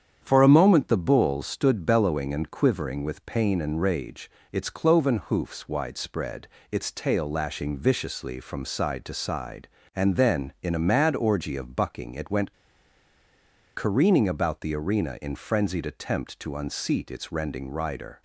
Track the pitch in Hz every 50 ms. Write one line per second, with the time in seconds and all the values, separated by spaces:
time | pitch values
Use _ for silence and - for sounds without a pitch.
0 | _ _ _ _ _ - 135 135 135 135 143 156 185 202 196 151 - - 120 95
1 | 85 117 139 127 95 73 69 71 71 - - - - 135 127 101 82 80 113 113
2 | 107 90 76 73 69 69 71 76 80 - - - - 135 101 85 78 65 65 71
3 | 71 76 76 - _ - - 117 110 104 98 87 78 73 78 80 90 98 87 73
4 | 62 57 - - - - _ _ _ _ - 98 - - - - - 160 170 170
5 | 131 139 123 107 - - 117 90 73 - - - - - 73 73 67 62 - -
6 | - - - 82 71 60 53 58 - - _ - _ _ - 98 - - - -
7 | - 143 120 90 76 73 73 78 76 73 - - 73 73 73 67 73 127 131 -
8 | - 69 - - - 65 64 65 - - - 71 67 - - - 92 76 67 65
9 | - - 76 - - - 85 69 62 58 53 52 - _ _ _ _ _ _ 95
10 | 98 98 92 90 131 117 90 71 67 69 - _ - 87 82 80 82 90 110 135
11 | 151 160 143 - 113 110 104 90 - 80 69 67 64 62 62 - 104 - - -
12 | 64 58 64 69 78 - 101 104 101 - _ _ _ _ _ _ _ _ _ _
13 | _ _ _ _ _ _ _ _ _ _ _ _ _ _ _ - - 107 98 120
14 | 160 208 196 147 107 95 82 73 90 80 73 _ - 78 76 76 76 90 107 107
15 | 85 69 60 - - 71 69 - - - 113 107 104 90 90 85 71 78 - _
16 | - - 113 78 62 - - _ - 78 69 73 73 69 - - - - 151 101
17 | - - 65 62 - - 82 78 78 76 67 65 67 65 69 78 80 78 69 67
18 | 64 55 57 _